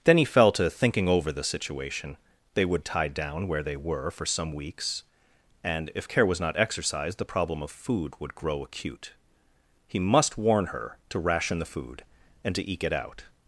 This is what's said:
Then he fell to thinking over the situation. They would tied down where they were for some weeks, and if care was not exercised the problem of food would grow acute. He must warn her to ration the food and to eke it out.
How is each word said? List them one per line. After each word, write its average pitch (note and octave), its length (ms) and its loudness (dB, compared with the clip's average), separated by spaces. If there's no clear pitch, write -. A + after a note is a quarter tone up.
Then E3+ 140 8
he D#3 80 6
fell A2+ 280 8
to F2 160 2
thinking G#2+ 380 2
over E2+ 240 4
the C#2 120 -6
situation. C#2 720 -6
They G2 100 4
would F2 160 0
tied D#2 320 -2
down D#2 360 -4
where D2+ 160 -2
they D2 120 -4
were D2 340 -4
for E2 160 -8
some D#2+ 260 -2
weeks, - 520 -8
and D#2+ 300 -4
if - 140 -6
care A2+ 200 2
was F2 140 0
not D#2+ 180 -2
exercised D#2 600 -2
the - 60 -4
problem D#2+ 380 -2
of C#2+ 80 -8
food F2 500 -4
would D2 140 -8
grow D2 280 -4
acute. - 520 -10
He G#2+ 120 -4
must A2+ 380 4
warn G#2+ 300 4
her A1+ 320 -10
to G2 100 -4
ration E2+ 400 0
the D#2+ 60 -2
food C2 380 -10
and G2 100 0
to F#2 160 -4
eke - 140 -4
it D#2+ 80 0
out. A#1+ 320 -6